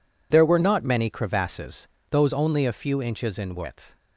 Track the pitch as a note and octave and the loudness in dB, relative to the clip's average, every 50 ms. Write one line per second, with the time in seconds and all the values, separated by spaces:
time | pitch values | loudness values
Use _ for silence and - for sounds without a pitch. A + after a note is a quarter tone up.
0 | _ _ _ _ _ _ D3+ D#3+ D#3+ D#3 F3 E3 E3 G3 G#3+ F3+ A2+ B2+ B2 A#2 | _ _ _ _ _ _ 6 6 6 6 4 2 4 2 0 0 0 0 0 0
1 | A2+ A2 - - A#2 F#2 A2 G2 F#2 E2+ - - - - - - - _ _ _ | 0 -2 -2 -6 -4 -2 0 -2 -2 -2 -6 -10 -10 -10 -10 -12 -12 _ _ _
2 | _ _ - D3 D3 C#3 C#3 C3+ D3+ D#3+ D#3 D3 C#3 B2 A2+ - - C#3+ C#3 C#3 | _ _ 2 2 2 2 2 0 0 0 0 0 0 -2 -4 -4 -4 -4 -4 -2
3 | A#2+ A#2 A2+ - - A2+ F#2 A2+ G2+ F#2 F2+ F2 E2+ C2+ - - - - _ _ | -2 -4 -6 -4 -6 -6 -4 -6 -6 -6 -6 -8 -8 -10 -12 -16 -20 -20 _ _
4 | _ _ _ | _ _ _